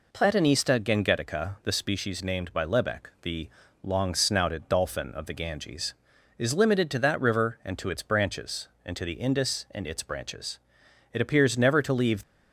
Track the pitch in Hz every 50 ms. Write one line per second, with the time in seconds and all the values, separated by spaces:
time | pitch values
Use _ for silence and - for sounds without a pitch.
0 | _ _ - - - 202 208 208 165 147 139 131 - - 131 120 101 120 110 104
1 | 98 101 92 78 73 - - 78 78 95 98 - _ 110 95 - - - 98 92
2 | - 101 87 - 92 92 92 92 87 - - 85 80 80 101 123 95 71 - -
3 | - - _ _ - 87 85 82 80 - _ - - _ _ _ - 98 92 95
4 | 98 92 87 - - - 107 98 90 82 82 78 73 _ 87 90 92 - - 87
5 | 71 64 - 76 82 - 82 - 82 82 78 71 - - 64 - - - - _
6 | _ _ _ _ _ _ _ - 120 113 131 175 220 220 208 190 185 143 - 123
7 | 120 143 160 - 127 120 110 113 113 113 113 _ _ - 95 - - 95 85 -
8 | - _ 107 107 101 90 - - 60 - - - - _ _ _ _ - 90 -
9 | 92 85 82 - 107 131 135 135 131 127 - - - _ - 104 92 76 76 -
10 | - - 73 69 62 - - - - - - _ _ _ _ _ _ _ _ _
11 | _ _ - 117 117 - 151 147 139 127 117 123 120 131 147 156 131 - 135 123
12 | 123 117 110 101 - _ _ _ _ _